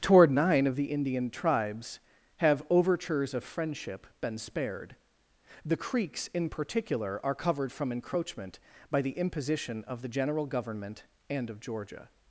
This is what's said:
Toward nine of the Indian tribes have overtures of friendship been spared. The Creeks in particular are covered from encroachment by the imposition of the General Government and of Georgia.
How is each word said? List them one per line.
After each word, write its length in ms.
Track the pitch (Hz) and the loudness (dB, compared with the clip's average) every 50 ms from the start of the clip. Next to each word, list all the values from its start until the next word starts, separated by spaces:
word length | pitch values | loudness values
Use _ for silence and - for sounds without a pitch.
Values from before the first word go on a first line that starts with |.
Toward 300 | - - 196 185 170 147 | 6 10 10 10 10 10
nine 340 | 135 135 160 185 165 139 139 | 8 4 4 4 4 4 4
of 100 | 139 127 | 2 2
the 100 | 139 143 | 0 -2
Indian 440 | - 147 147 139 135 127 127 127 120 | -2 0 -2 0 0 0 0 -2 -4
tribes 680 | - - - 170 147 117 107 104 107 113 117 - - - _ _ _ _ _ _ _ | -4 0 0 2 2 2 0 -2 -4 -8 -10 -12 -16 -16 _ _ _ _ _ _ _
have 260 | - 170 156 147 135 - - | 2 4 4 4 4 2 4
overtures 640 | 180 175 170 185 180 - - - 165 143 139 127 135 | 4 4 6 4 2 0 0 -2 -2 -2 -2 -2 -2
of 80 | 123 - | -6 -6
friendship 640 | - - 175 160 160 147 - - 107 95 98 - - _ _ | -6 -6 -6 -4 -4 -6 -6 -8 -8 -10 -10 -12 -20 _ _
been 200 | - 120 110 113 | -6 -6 -6 -6
spared. 560 | - - - 170 139 110 95 90 - 95 - _ _ _ _ _ _ _ _ _ _ - - - - | -10 -6 -4 -4 -2 -2 -4 -8 -10 -14 -18 _ _ _ _ _ _ _ _ _ _ -20 -20 -14 -2
The 140 | 151 165 | -2 -2
Creeks 500 | - - - - 247 208 151 - - - - - | -2 -2 -2 -2 -2 -2 -2 -6 -10 -12 -4 -2
in 160 | 175 170 160 | -2 -2 -2
particular 760 | - - 147 - - 233 220 - 147 113 107 98 98 101 - | -4 -6 -8 -4 -4 -4 -2 -2 -2 -2 0 -2 -4 -2 -2
are 120 | 135 139 | -2 -4
covered 360 | - - 175 156 143 139 123 | 0 0 -2 0 0 -2 -4
from 200 | - - 151 127 | -4 -4 -4 -4
encroachment 680 | 120 123 - - - 175 165 - - - 98 95 - - _ - - - - _ | -4 -6 -6 -4 -4 -4 -4 -4 -8 -10 -12 -12 -12 -18 _ -20 -20 -20 -8 _
by 140 | - 143 131 | -2 0 0
the 80 | 135 | 0
imposition 720 | 139 - 180 180 - 165 127 135 - 113 - - 113 110 107 | -2 -2 -2 -2 -2 -4 -2 -2 -2 -2 -2 -6 -8 -8 -6
of 160 | - 127 120 | -8 -10 -8
the 60 | 123 | -8
General 400 | 120 113 135 131 143 151 156 151 | -4 -2 -2 0 0 0 -2 -2
Government 560 | 135 135 127 104 117 107 104 101 101 107 - - _ _ _ _ _ | -2 -2 -4 -4 -4 -8 -6 -8 -8 -10 -14 -18 _ _ _ _ _
and 220 | 139 139 123 110 | -4 -4 -4 -6
of 80 | 107 107 | -8 -10
Georgia. 500 | - 131 113 110 104 101 - - - - _ _ _ _ | -8 -6 -6 -6 -6 -8 -12 -16 -16 -20 _ _ _ _